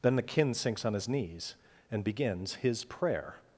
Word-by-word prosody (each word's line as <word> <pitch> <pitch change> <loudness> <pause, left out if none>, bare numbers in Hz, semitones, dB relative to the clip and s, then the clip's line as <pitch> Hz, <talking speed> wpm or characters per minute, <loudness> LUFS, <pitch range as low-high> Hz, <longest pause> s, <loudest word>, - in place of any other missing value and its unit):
Then 125 +1 +6
the 125 - +4
Kin 150 -5 +4
sinks 115 -2 0
on 110 -2 +2
his 100 0 -1
knees 90 -11 -2 0.4
and 105 -2 -1
begins 95 -3 0
his 120 -4 +1
prayer. - - -2
115 Hz, 185 wpm, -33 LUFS, 100-125 Hz, 0.4 s, Then